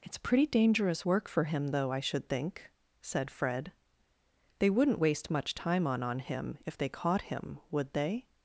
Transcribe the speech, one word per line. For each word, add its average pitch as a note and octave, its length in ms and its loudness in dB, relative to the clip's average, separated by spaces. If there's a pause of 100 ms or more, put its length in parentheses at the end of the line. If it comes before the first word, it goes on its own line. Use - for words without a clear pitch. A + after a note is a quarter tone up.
"It's - 140 -12
pretty C4+ 300 4
dangerous G#3+ 600 4
work F#3 220 2
for D3+ 180 0
him, D3 240 0
though, C#3 220 0
I C3+ 100 -2
should - 280 -4
think," - 420 -4 (320)
said C3 280 -4
Fred. C3+ 420 -4 (840)
"They G3 120 4
wouldn't B3+ 300 2
waste D#3 320 0
much D3+ 240 -2
time F3 340 0
on B2+ 160 -2
on B2 160 -4
him C3 460 -6
if D#3+ 100 -10
they C3+ 140 -4
caught F3+ 320 -2
him, - 380 -8 (120)
would C#3+ 220 -2
they?" D#3+ 320 -2 (180)